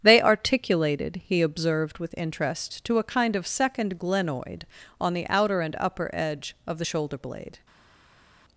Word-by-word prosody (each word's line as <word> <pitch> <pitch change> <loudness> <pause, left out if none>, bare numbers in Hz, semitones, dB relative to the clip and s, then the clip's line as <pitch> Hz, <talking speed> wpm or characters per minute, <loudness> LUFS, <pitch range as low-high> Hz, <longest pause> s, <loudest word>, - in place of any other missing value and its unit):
(They 220 +2 +12
articulated, 190 - +2
he 180 -4 +2
observed 160 -1 0
with 165 -1 -7
interest, 165 -1 -4
to 235 -1 +2
a 220 - +3
kind 235 -3 +1
of 190 -3 -2
second 230 -9 -1
glenoid 175 -8 -2 0.4
on 175 - 0
the 175 0 -3
outer 195 -2 +3
and 155 -1 -4
upper 185 -2 -2
edge 150 -2 -4
of 170 -1 -6
the 170 - -3
shoulder 150 -4 -3
blade. - - -12
175 Hz, 155 wpm, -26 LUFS, 160-205 Hz, 0.4 s, They